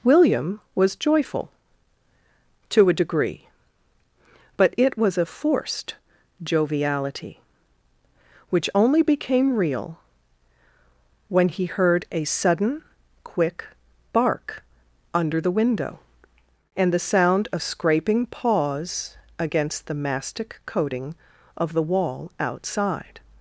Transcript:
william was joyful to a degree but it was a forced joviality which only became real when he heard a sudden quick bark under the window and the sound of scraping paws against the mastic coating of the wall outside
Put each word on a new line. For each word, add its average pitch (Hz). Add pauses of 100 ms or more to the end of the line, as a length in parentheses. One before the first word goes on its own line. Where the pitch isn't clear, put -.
william 208 (120)
was 190
joyful 302 (1160)
to 196
a 175
degree 156 (1080)
but 185
it 254
was 214
a 170
forced - (460)
joviality 143 (1040)
which 175
only 262
became 269
real 156 (1300)
when 180
he 180
heard 175
a 160
sudden 202 (420)
quick - (480)
bark - (500)
under 160
the 180
window 220 (800)
and 180
the 175
sound 190
of 170
scraping 180
paws 160 (220)
against 151
the 151
mastic 143
coating 139 (420)
of 165
the 160
wall 156
outside 160 (220)